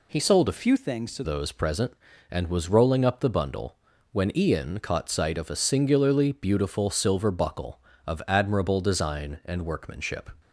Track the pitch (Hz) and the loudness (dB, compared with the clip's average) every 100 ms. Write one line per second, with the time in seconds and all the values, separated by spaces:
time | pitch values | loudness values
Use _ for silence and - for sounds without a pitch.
0 | _ 151 - 190 113 - 233 269 - 120 | _ -4 4 4 4 0 2 2 0 -6
1 | 113 - 80 73 73 - 80 78 123 - | -8 -6 -4 -4 -4 -2 -2 0 -4 -6
2 | - - _ 87 85 87 80 107 127 131 | -20 -20 _ -4 -2 -2 4 4 6 4
3 | 127 - 135 90 71 57 58 _ _ _ | 2 0 -2 0 -2 -6 -10 _ _ _
4 | _ 104 95 - 196 117 69 98 - 80 | _ 0 0 0 2 0 -2 -8 -2 -4
5 | - - 80 80 78 78 - 135 139 143 | -2 -2 -2 -2 -6 -4 0 0 4 4
6 | 139 139 143 139 92 101 95 - 101 - | 4 4 2 0 0 2 0 0 0 0
7 | 104 95 104 90 76 - 65 - _ _ | 0 2 0 0 -4 -4 -12 -14 _ _
8 | - 78 - 98 101 101 95 98 95 92 | -8 -8 2 2 4 0 2 2 2 0
9 | 78 73 73 73 - 87 82 78 - - | -2 -4 -8 -10 -8 -6 -4 -6 -8 -10
10 | - - - - _ | -8 -8 -12 -20 _